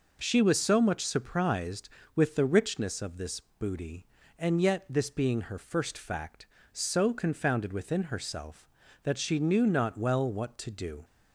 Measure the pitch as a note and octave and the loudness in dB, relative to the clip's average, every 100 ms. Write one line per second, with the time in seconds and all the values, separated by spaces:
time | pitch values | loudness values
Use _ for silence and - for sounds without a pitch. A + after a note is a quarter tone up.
0 | _ _ - A#3+ G3+ D#3 - G#3+ A3+ F3 | _ _ 0 4 4 4 4 4 4 2
1 | - C#3 - F3 F3+ G2 F2 G2 - - | -2 -4 -2 -2 0 0 -2 -8 -14 -20
2 | - - D#3 - C3+ F#3 A3+ - G2+ - | -6 2 2 4 6 4 4 -4 -4 -4
3 | G2 F2 F#2 - _ _ G#2 F2+ E2 E2+ | -8 -8 -8 -8 _ _ -4 -4 -8 -12
4 | - _ - _ E3+ E3+ F#3 F#3+ - C#3 | -16 _ -20 _ 0 2 2 0 -2 -2
5 | C3+ - C3 A#2 F#2+ F#2+ - E3+ - - | -2 0 0 0 -4 -10 -4 -4 -4 -10
6 | - E2+ D#2 - - _ _ - - F3+ | -8 -8 -8 -16 -20 _ _ -8 -2 2
7 | G#3+ A#3 E3+ C#3+ D3 B2 G2+ F#2+ - F3 | 2 2 -2 0 0 0 -2 -6 -2 -4
8 | E3+ G#2 - D#2+ D2+ - _ _ - - | -2 -6 -6 -8 -10 -18 _ _ -20 -8
9 | C#3 C3+ - D#3 D#3 G3+ A#3+ D#3+ A2+ G#2 | -4 -4 -2 0 4 4 4 4 0 0
10 | A#2+ C3 C3+ G2+ A#2 - - G2+ F2 D2 | 0 2 0 -2 -6 -8 -12 -8 -8 -8
11 | D#2+ _ _ | -16 _ _